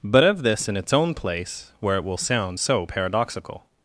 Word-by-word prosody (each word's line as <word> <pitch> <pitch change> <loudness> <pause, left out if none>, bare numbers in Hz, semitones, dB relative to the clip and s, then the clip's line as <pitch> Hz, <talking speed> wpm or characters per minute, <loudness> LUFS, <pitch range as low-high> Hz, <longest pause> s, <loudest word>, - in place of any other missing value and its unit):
But 110 +6 +7
of 195 -5 +5
this 110 -3 +1
in 105 - -2
its 95 +7 -3
own 160 +4 +3
place, 85 - -7
where 100 -2 0
it 95 - -3
will 95 -1 -5
sound 95 -6 -1
so 85 - +1
paradoxical. 95 +6 -4
105 Hz, 205 wpm, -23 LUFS, 95-125 Hz, -, But